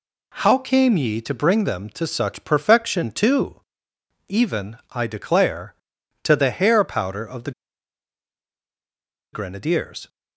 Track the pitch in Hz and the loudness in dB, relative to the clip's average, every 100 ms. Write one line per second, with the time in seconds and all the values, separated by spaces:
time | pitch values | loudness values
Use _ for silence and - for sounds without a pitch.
0 | _ _ _ - 196 262 254 262 262 190 | _ _ _ 0 2 2 2 2 4 2
1 | 123 110 - 120 147 220 175 92 104 - | 0 -2 -4 0 2 2 0 -2 -6 -6
2 | 160 - 104 - - 147 - 226 226 180 | -6 -2 -2 -4 -2 0 6 4 4 -4
3 | 117 - 233 277 - - _ _ _ _ | -4 0 0 2 -2 -8 _ _ _ _
4 | _ _ _ 202 220 110 98 113 _ 123 | _ _ _ 0 0 -2 -6 -14 _ -6
5 | 117 110 - 180 160 82 98 _ _ _ | -4 -6 0 2 2 -2 -12 _ _ _
6 | _ _ - 143 135 - 196 226 180 - | _ _ 0 2 2 0 2 2 0 -4
7 | 95 95 110 127 123 131 _ _ _ _ | -4 -8 -10 -10 -12 -14 _ _ _ _
8 | _ _ _ _ _ _ _ _ _ _ | _ _ _ _ _ _ _ _ _ _
9 | _ _ _ 110 95 98 127 170 76 - | _ _ _ -10 -10 -8 -2 -2 -4 -14
10 | - _ _ | -18 _ _